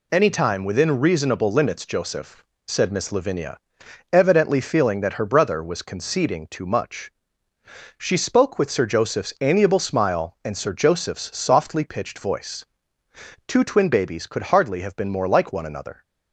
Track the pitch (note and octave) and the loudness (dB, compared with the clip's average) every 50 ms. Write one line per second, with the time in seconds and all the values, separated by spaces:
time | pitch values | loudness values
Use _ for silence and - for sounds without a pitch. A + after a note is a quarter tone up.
0 | _ _ E3 F3+ G#3 G#3 G3+ - D#3 A#2 G2+ F#2+ F#2+ G2 G2+ B2 D#3 D#3+ C#3+ A#2+ | _ _ 2 2 4 2 2 2 0 2 0 0 -2 0 2 2 4 2 2 2
1 | C3+ E3+ F#3 D3 C#3+ C3+ A#2 G2 A2 G#2 G2 C#3 D3+ A2 F2 - - - - F#2 | 2 2 2 2 2 0 0 2 0 2 2 2 2 2 -2 -6 -8 -6 -6 -6
2 | E2 - - D2+ C#2 - - _ _ _ _ _ _ - - - A#2 F#2 G2+ F#2+ | -4 -4 -8 -10 -10 -10 -18 _ _ _ _ _ _ -6 0 0 0 0 0 -6
3 | F2 - G2+ G2 F2 G2+ F#2 F2 D#2+ C2+ - - _ _ _ _ - - - - | -4 -4 -6 -4 -4 -4 -6 -6 -6 -8 -12 -16 _ _ _ _ -20 -20 -20 -20
4 | _ _ - F3+ F#3+ F#3 F3 D#3+ - - C#3+ C3+ - - - D#3+ C#3 A2+ G2 G2+ | _ _ 4 4 6 6 4 4 4 4 0 -2 0 0 0 2 2 2 0 0
5 | G2 G2 - - A2+ F#2+ B2+ D3 D#3+ A#2 E2 D#2 D#2+ E2 F2 - - - G2+ F#2 | -2 -4 -2 -4 -4 2 4 2 2 2 -2 -6 -6 -8 -8 -10 -10 -12 -12 -10
6 | - - - F#3+ E3+ - F2+ D#2+ D#2 - - - F#2 F2+ G#2+ A#2+ - _ - - | -8 -6 -2 -2 -2 -2 -4 -8 -10 -14 -12 -10 -4 -2 -2 -2 -2 _ -12 -16
7 | - - _ _ _ _ _ _ _ _ _ _ _ - - - - - _ _ | -16 -18 _ _ _ _ _ _ _ _ _ _ _ -20 -20 -20 -20 -20 _ _
8 | - - F#3 F3 - - - - F3+ - - - D3 - - - B2+ G#2 - A2 | -4 -2 -2 -2 -2 2 4 4 4 4 2 -2 -2 -2 0 -2 0 2 2 2
9 | A2+ - - G#2+ - - - _ C3+ C3+ E3+ G#3 G#3 F3 F#3+ F3+ - - - B2 | 2 0 -2 -6 -6 -6 -6 _ 0 2 4 4 4 4 4 2 0 0 0 0
10 | G#2 F#2+ F2+ E2 E2 E2+ _ _ _ A#2+ G2+ - - G#2 F#2 - - D3+ F3 E3+ | 2 2 0 -2 -4 -6 _ _ _ -8 -8 -6 -6 -6 -2 2 4 4 4 2
11 | - - - - - - - - - - B2+ C#3+ - - - D#3+ D3+ _ - - | -2 -8 -8 -8 -12 -12 -10 -6 0 4 4 4 2 0 -6 -6 -6 _ -6 -10
12 | F#2 - - - - G2+ F2 - - - - - - _ _ _ _ _ _ _ | -8 -8 -12 -8 -4 -4 -4 -4 -6 -12 -14 -14 -16 _ _ _ _ _ _ _
13 | _ _ _ - - - - _ _ - - B3+ B3 - - G#3 G3 F3 C3 G#2 | _ _ _ -20 -20 -20 -20 _ _ 0 0 0 0 4 2 2 4 4 2 2
14 | F#2 - E2 E2 - - - - A2+ - - G3 F3+ A2+ F#2 F2+ F#2 G2+ - - | 2 0 -6 -10 -12 -8 -8 -8 0 4 4 4 4 2 -4 -8 -8 -10 -6 -6
15 | G2+ G2 F#2+ F#2+ F#2 F#2 G#2+ E3+ - - - F2 D#2+ D2+ D2 C#2 C#2 - - _ | -6 -4 -2 -2 0 2 2 2 2 0 -6 -6 -6 -6 -10 -10 -12 -14 -16 _
16 | _ _ _ _ _ _ | _ _ _ _ _ _